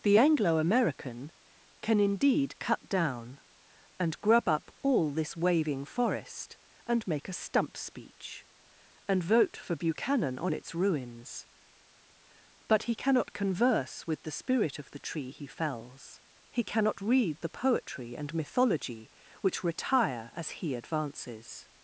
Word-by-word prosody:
The 205 0 +7
Anglo 220 - +6
American 155 - +1 0.5
can 220 -2 +3
indeed 265 +8 +3
cut 230 - -1
down, 135 - -2 0.6
and 165 -3 -1
grub 225 0 +5
up 155 -2 +1
all 250 - +3
this 155 +2 -3
waving 160 -5 +1
forest, 240 +11 -3 0.3
and 235 -2 +1
make 155 -3 -3
a 185 - -6
stump - - -1
speech, - - -10 0.6
and 190 -2 +3
vote 220 +7 +4
for 170 - -4
Buchanan 160 - 0
on 180 - -1
its - - -7
ruins, 135 -10 -2 1.2
but 215 -1 +5
he 235 -1 -1
cannot 260 0 +2
converse 200 - +1
with 160 - -2
the 155 - -7
spirit 210 - 0
of 140 - -12
the 145 - -11
tree 135 -5 -6
he 145 0 -11
fells, 135 -3 -7 0.3
he 240 - -1
cannot 215 -2 0
read 215 - +2
the 165 - -3
poetry 125 - -2
and 150 +1 -7
mythology 155 - 0 0.3
which 190 -2 0
retire 165 - +1
as 170 +3 -6
he 140 -6 -1
advances. 125 -4 -6
165 Hz, 135 wpm, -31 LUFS, 140-220 Hz, 1.2 s, The